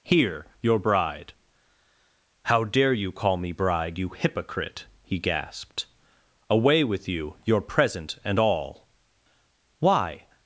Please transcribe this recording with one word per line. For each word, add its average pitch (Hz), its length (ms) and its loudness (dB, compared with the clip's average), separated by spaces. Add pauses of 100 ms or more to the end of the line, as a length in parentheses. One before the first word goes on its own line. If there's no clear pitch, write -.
"Here, 101 440 2 (140)
your 113 180 2
bride!" 87 540 0 (1120)
"How 117 180 2
dare 131 300 2
you 101 180 -2
call 95 260 0
me 87 140 -6
'bride,' 85 480 -2
you 92 100 -4
hypocrite?" - 800 -6 (160)
he 95 160 -4
gasped. - 640 -6 (640)
"Away 135 340 4
with 104 240 -2
you, 80 380 -6
your 110 160 4
present 95 640 -2
and 101 160 0
all!" 82 480 0 (920)
"Why? 113 480 0 (180)